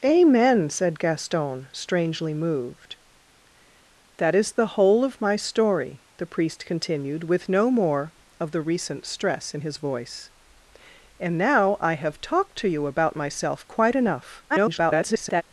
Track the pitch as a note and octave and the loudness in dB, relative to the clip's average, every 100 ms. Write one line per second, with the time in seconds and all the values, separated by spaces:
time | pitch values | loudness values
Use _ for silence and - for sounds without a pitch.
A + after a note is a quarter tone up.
0 | C4 E4 E4+ A#3+ B3+ A#3+ D3+ - F3+ D#3 | 4 6 8 8 6 4 2 0 -2 0
1 | E3+ D#3 - E3+ C#3+ C3 C3+ - - F3+ | -2 -2 -2 -2 -2 -6 -10 -14 -2 0
2 | E3 D#3 D#3+ D3+ E3 D3 B2 - - - | 0 -2 -4 -2 -2 -2 -4 -12 -20 -20
3 | _ _ _ _ _ _ _ _ _ _ | _ _ _ _ _ _ _ _ _ _
4 | _ - E3 F3+ A3 - A3 - F#3+ A3 | _ -2 2 2 0 -2 -2 4 6 6
5 | C4 - G#3 G#3 - - A3 F3+ B2+ C#3 | 2 -2 -2 -2 -2 0 2 2 -2 -10
6 | _ - F3 - E3 - - E3+ - D3+ | _ -12 -8 -2 -2 -4 -6 -6 -2 -4
7 | C#3 D#3 E3 F3+ - F#3+ A#3 B3 F3 C#3+ | -4 -8 -2 -2 0 0 2 2 2 0
8 | D#3 _ _ _ E3 E3 D#3 F3 - C#3 | -4 _ _ _ -6 -4 -2 -4 -4 -10
9 | - - G3 C#3+ - D3+ D#3 C#3+ C#3+ B2+ | -10 -4 -4 -4 -8 -8 -8 -6 -6 -6
10 | A#2+ - - _ _ - _ - - - | -8 -16 -18 _ _ -20 _ -20 -20 -20
11 | - _ F3+ E3 G#3+ C4 G3 G3+ E3 D#3+ | -20 _ -4 0 2 4 2 2 -2 -2
12 | D#3 - - F4 G4 - G#3 D3+ C#3+ C#3 | -4 -6 -2 -2 -2 -4 -4 -2 -2 0
13 | D#3+ D3+ C#3+ - D#3 C#3+ - - A3+ C4 | 0 0 -8 -4 -6 -6 -8 0 2 2
14 | A#3 C#3 - - _ - G#3 D#3+ E3 D#3 | 0 -2 -8 -20 _ 0 0 2 2 2
15 | F#3 A3+ - F3 - | 0 -4 -2 -4 -2